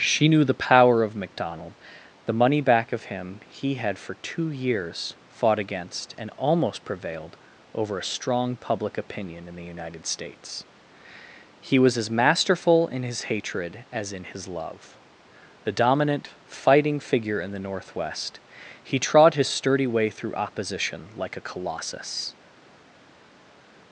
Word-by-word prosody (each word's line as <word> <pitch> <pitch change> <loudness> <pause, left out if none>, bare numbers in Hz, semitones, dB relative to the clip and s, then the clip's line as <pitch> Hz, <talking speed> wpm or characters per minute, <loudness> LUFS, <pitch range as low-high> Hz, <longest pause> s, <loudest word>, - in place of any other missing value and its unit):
She 150 - +5
knew 155 -1 +7
the 130 -2 +1
power 125 -2 +7
of 110 0 -3
Macdonald. 85 -4 -8 0.5
the 115 - -1
money 125 +6 +4
back 120 -3 +4
of 115 -2 -4
him, 95 0 -10
he 135 0 -4
had 105 -6 -3
for - - -11
two 165 -1 -5
years 125 - -3 0.2
fought 110 -1 +2
against 95 -3 -7
and - - -10
almost - - 0
prevailed 80 +1 -9 0.4
over 105 -2 -3
a - - -9
strong 125 -1 -1
public - - -4
opinion 85 -4 -9
in 85 - -15
the 85 0 -13
United 85 -1 -11
States. - - -6 1.0
He 135 - +2
was 130 -1 +6
as 115 -2 -2
masterful 165 +7 +4
in 130 -3 -6
his 120 -2 -5
hatred 105 -1 -5
as 105 -4 -5
in 95 -2 -10
his - - -11
love. - - -9 0.9
The - - -1
dominant, 145 +4 +2 0.2
fighting 145 +2 +4
figure 110 -6 -1
in 95 - -7
the 100 -1 -8
Northwest, 95 -1 -7 0.4
he 135 - -1
trod 155 +4 +7
his 140 -2 +2
sturdy 135 0 +2
way 115 -2 +1
through - - -8
opposition - - -4
like - - -7
a - - -9
Colossus. - - -6
115 Hz, 145 wpm, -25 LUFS, 95-135 Hz, 1.0 s, knew